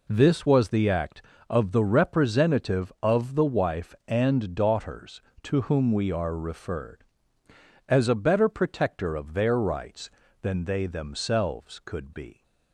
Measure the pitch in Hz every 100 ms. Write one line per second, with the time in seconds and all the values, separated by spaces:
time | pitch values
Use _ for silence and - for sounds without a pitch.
0 | - 110 147 165 147 135 107 113 104 90
1 | 73 - _ - _ 117 101 117 104 120
2 | 180 165 127 113 165 131 - 92 90 -
3 | 107 120 123 139 151 117 90 80 - -
4 | - 113 131 135 104 87 107 110 85 62
5 | - - _ - - 143 - 143 127 104
6 | 98 85 85 82 80 80 - 82 60 -
7 | _ _ _ _ _ - - _ - 135
8 | 117 110 113 185 220 - 180 - 143 -
9 | 90 76 73 80 110 120 98 73 62 -
10 | - _ _ _ 101 92 85 98 95 85
11 | 73 71 - 113 92 58 _ - - 80
12 | 69 78 60 - _ _ _